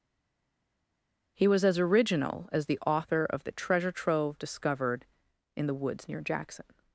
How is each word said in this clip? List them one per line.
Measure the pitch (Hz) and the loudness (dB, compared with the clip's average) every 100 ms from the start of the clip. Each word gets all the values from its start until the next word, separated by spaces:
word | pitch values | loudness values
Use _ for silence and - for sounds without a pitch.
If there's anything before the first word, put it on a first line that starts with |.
| _ _ _ _ _ _ _ _ _ _ _ _ _ _ | _ _ _ _ _ _ _ _ _ _ _ _ _ _
He | 196 | 4
was | 196 196 | 6 4
as | 175 | 4
original | 175 208 233 165 135 - 175 | 4 4 4 0 0 -4 -4
as | 156 | -4
the | 147 147 - | -2 -2 0
author | 156 165 160 156 | 0 0 0 0
of | 139 | -4
the | - | -8
treasure | - - 180 180 | -10 0 0 0
trove | - - 156 147 147 | -2 0 0 0 -4
discovered | 151 - 151 139 131 123 - _ _ _ _ | -10 -4 -4 0 -2 -2 -8 _ _ _ _
in | - 147 | -4 -4
the | |
woods | 139 135 - - | -2 -4 -4 -8
near | 151 | -10
Jackson. | 151 156 - - - _ _ | -4 -4 -6 -16 -20 _ _